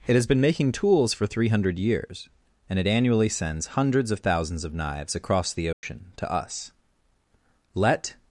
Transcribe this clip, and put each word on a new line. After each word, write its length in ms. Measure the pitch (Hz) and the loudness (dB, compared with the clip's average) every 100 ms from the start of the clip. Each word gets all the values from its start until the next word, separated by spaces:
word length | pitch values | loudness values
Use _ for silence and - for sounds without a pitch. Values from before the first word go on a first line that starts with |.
| - | 2
It 80 | |
has 100 | 123 | 2
been 160 | 120 135 | 4 4
making 300 | 139 165 139 | 4 2 -2
tools 420 | - 202 185 117 | 0 4 4 4
for 140 | - 104 | 0 -2
three 220 | - 113 | 0 2
hundred 280 | 110 95 87 | 2 0 0
years, 500 | 104 95 - - - _ _ _ _ | 0 -2 -4 -14 -18 _ _ _ _
and 120 | 95 | -2
it 80 | 92 | 2
annually 420 | 113 123 113 110 | 2 2 4 2
sends 480 | - 82 78 - - | 0 -4 -4 -4 0
hundreds 320 | 139 131 117 | 2 2 0
of 100 | 104 | -2
thousands 440 | 101 85 78 82 | 0 0 0 -6
of 100 | 82 | -6
knives 400 | 80 76 71 71 | -6 -6 -6 -6
across 400 | 92 - 95 90 | -8 0 0 0
the 160 | - 82 | -4 -4
ocean 440 | 82 - 60 92 | -4 -10 -14 -16
to 160 | - - | -10 -4
us. 400 | 87 - - - _ _ _ _ _ _ _ _ _ _ | -4 -4 -12 -14 _ _ _ _ _ _ _ _ _ _
Let 400 | 92 104 147 - - _ | 0 2 2 -4 -16 _